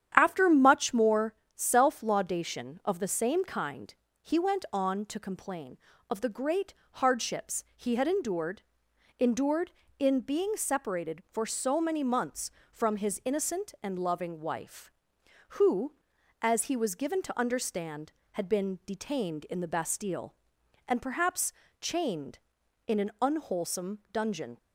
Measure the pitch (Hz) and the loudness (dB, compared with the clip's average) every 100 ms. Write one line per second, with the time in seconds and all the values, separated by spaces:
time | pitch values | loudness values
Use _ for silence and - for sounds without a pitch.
0 | _ - 320 - 381 294 269 294 - 240 | _ 6 6 6 6 10 8 6 2 2
1 | 220 214 220 _ _ - - 240 269 - | 4 4 0 _ _ -6 2 6 6 2
2 | 220 202 185 175 160 139 123 165 - 180 | 0 0 0 -4 -4 -8 -10 -6 -6 -4
3 | 190 - 226 339 381 202 147 - 104 - | -2 0 0 0 -2 -4 -4 -6 -14 -20
4 | _ _ - 320 381 392 - 196 190 190 | _ _ -2 0 2 -2 -2 -2 0 -2
5 | 208 208 - 185 - 180 131 - _ _ | -4 -8 -8 -8 -8 -10 -10 -18 _ _
6 | _ 196 254 202 277 370 381 - _ - | _ -4 -4 -2 0 0 -2 -12 _ 0
7 | 262 254 - 165 - - - _ 247 240 | 2 2 -2 -6 -6 -8 -8 _ -2 0
8 | 277 392 240 170 160 202 _ _ _ _ | 2 0 0 -2 -2 -6 _ _ _ _
9 | _ _ 247 226 277 311 359 _ _ _ | _ _ 2 4 2 0 -2 _ _ _
10 | 269 269 208 285 415 427 - 269 220 180 | 2 2 0 -2 -2 -2 -2 -2 -2 -4
11 | 165 160 _ - 226 - 254 302 330 311 | -4 -10 _ -6 -4 -2 0 0 0 0
12 | 262 247 160 - - _ _ - 220 208 | 0 0 -2 -6 -10 _ _ -2 -2 0
13 | 208 190 247 294 - 349 415 - 202 180 | -2 -2 -2 -2 -2 -4 -8 -10 -8 -2
14 | 180 175 175 160 156 120 - - - _ | -2 -2 -4 -6 -6 -6 -8 -18 -20 _
15 | _ _ _ - _ - 403 190 277 _ | _ _ _ -20 _ 2 4 4 -2 _
16 | _ _ _ _ 226 226 - 254 220 180 | _ _ _ _ 0 0 0 -2 -2 -2
17 | 285 381 - - 240 247 - 185 165 151 | -2 -2 -4 -2 0 0 -2 -6 -6 -10
18 | 156 _ _ - 185 208 196 190 - 190 | -12 _ _ -6 0 0 0 -4 -8 -10
19 | - 285 185 151 - 185 170 170 160 - | -4 -2 -2 -4 -6 -6 -2 -2 -2 -4
20 | 208 156 - _ _ _ _ _ - 240 | -4 -4 -8 _ _ _ _ _ -4 -4
21 | 262 262 359 359 - _ _ _ - 330 | -2 -2 -2 0 -6 _ _ _ -4 -2
22 | 311 160 135 - _ _ _ _ - 214 | -2 -4 -8 -14 _ _ _ _ -2 0
23 | 202 - 262 311 - 180 170 - 180 208 | 0 0 0 0 -2 -4 -2 -4 -6 -10
24 | _ 220 220 165 123 120 _ | _ -4 -2 -4 -8 -12 _